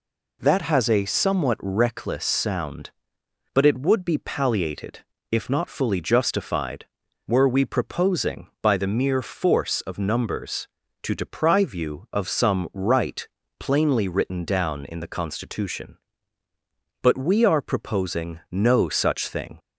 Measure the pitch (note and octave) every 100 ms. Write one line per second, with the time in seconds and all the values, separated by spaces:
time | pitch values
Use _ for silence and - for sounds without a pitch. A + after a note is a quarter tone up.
0 | _ _ _ _ B2+ F#3+ D#3 D3 A2+ G#2+
1 | G2 - F#3+ F#3+ C#3 A2+ G2 F#2+ A#2 -
2 | G2+ D2+ - - A2 F#2 D2+ C#2+ C#2+ _
3 | _ _ _ _ _ C3+ C#3+ B2 D3 G#3+
4 | F3 D#3+ - - C3+ A2 D#2+ C#2+ - -
5 | _ _ _ A2+ - C#3 E3+ - B2 F#2+
6 | E2 A#2 - - - D#2 B1+ C2+ - _
7 | _ _ - B2 C3+ C3 C3+ - - -
8 | F#3+ F3+ E2+ C#2 - _ A2 G2+ G2 A2
9 | C3+ C3 - - F#3 A2+ D2+ - - F#2
10 | G2 A#2+ A2 D2 C2+ - - _ _ _
11 | - F#2+ F#2 - D#3+ F#3+ E3+ F#2 D#2 D2+
12 | - G#2 F#2 - A2+ F#2+ F2 G2 G2 B2+
13 | D#2+ - - _ _ _ - C#3 D#3 B2
14 | F#2+ F2+ - F2+ E2+ F#2+ E2+ D2 C#2 E2+
15 | E2 - E2 - - - G2 - - -
16 | _ _ _ _ _ _ _ _ _ _
17 | - - C#3 G#3+ A3+ D#3 - B2 - G#2
18 | F#2 E2+ E2+ E2 _ F#2+ A2+ B2 E2+ -
19 | E2+ - - D#2+ A1+ - _